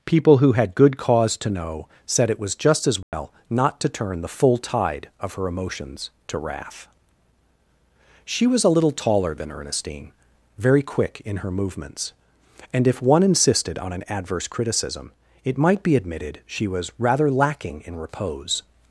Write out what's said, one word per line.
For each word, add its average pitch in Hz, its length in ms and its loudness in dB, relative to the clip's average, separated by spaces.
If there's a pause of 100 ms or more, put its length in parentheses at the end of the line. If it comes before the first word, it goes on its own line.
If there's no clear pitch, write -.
People 151 340 6
who 135 140 6
had 107 220 0
good 139 220 6
cause 117 400 2
to - 120 -6
know, 82 380 -6 (180)
said 117 240 0
it 110 100 -2
was 101 160 -6
just - 320 2
as 110 120 0
well 78 320 -10 (180)
not 127 300 0
to 151 100 -2
turn 95 320 -6
the 87 60 -8
full 123 300 2
tide 92 520 -4 (100)
of 98 160 -8
her 95 120 -4
emotions 87 640 -8 (180)
to - 100 -6
wrath. 73 500 -10 (1400)
She - 220 0
was 247 160 2
a 202 60 6
little 160 220 4
taller 101 440 0
than 76 160 -10
Ernestine, 73 600 -10 (460)
very 131 260 4
quick - 420 -4
in 101 120 -4
her 95 140 -6
movements, 92 640 -6 (600)
and 127 140 2
if 127 140 0
one 147 220 6
insisted 143 540 2
on 90 160 -10
an 92 160 -8
adverse 92 380 -6
criticism 80 640 -6 (320)
it 131 140 -2
might 180 240 2
be 160 140 2
admitted 80 500 -4
she - 220 -4
was 90 320 -4
rather 139 320 2
lacking 127 540 -2
in 85 100 -10
repose. 80 680 -8 (280)